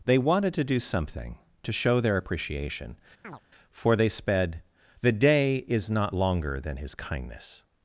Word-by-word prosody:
They 125 +1 +6
wanted 175 +8 +2
to 155 - +1
do 130 -2 0
something 75 - -4 0.3
to - - -5
show 120 +3 +3
their 110 -5 +2
appreciation, 75 -8 -5 0.7
for 115 0 +2
they 110 0 +4
sped,' 95 -5 0 0.4
The 120 0 +5
day 135 +2 +4
is 110 -2 0
not 105 -3 -1
longer 90 -7 -1
than 75 -1 -8
his 70 0 -6
kindness.' 65 0 -9
105 Hz, 155 wpm, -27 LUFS, 80-125 Hz, 0.7 s, They